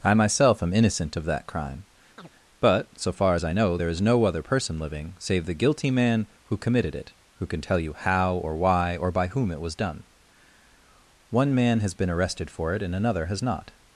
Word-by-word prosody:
I 100 +1 +5
myself 105 -4 +5
am 85 +1 -1
innocent 100 -8 +2
of 85 -2 -5
that 75 -2 -3
crime, 70 -2 -8 0.7
but, - - +2
so - - -1
far 95 -3 +2
as 85 0 -1
I 80 +1 -2
know, 90 -2 +2
there 85 -1 -2
is 85 +3 -3
no 115 +2 +5
other 85 -7 +1
person 125 - -1
living 80 +3 -9
save 90 -3 -1
the 90 - -4
guilty 145 - +1
man 120 -4 +2 0.2
who 105 - -4
committed 115 +3 0
it, - - -11 0.2
who - - -6
can - - -6
tell 95 - 0
you 80 -2 -6
how 95 +1 +1
or 80 -3 -4
why 90 -1 +2
or 90 +1 -1
by 90 0 0
whom 110 +1 -2
it 80 -2 -8
was 85 -1 -6
done. - - -5 1.3
One 135 +4 +3
man 120 -2 +3
has 100 -4 -2
been 95 -1 -2
arrested 90 +2 -2
for 80 +2 -4
it 100 - -3
and 90 -3 -4
another 95 -5 -1
has 100 +2 -4
not. 125 -1 -4
95 Hz, 215 wpm, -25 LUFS, 85-110 Hz, 1.3 s, I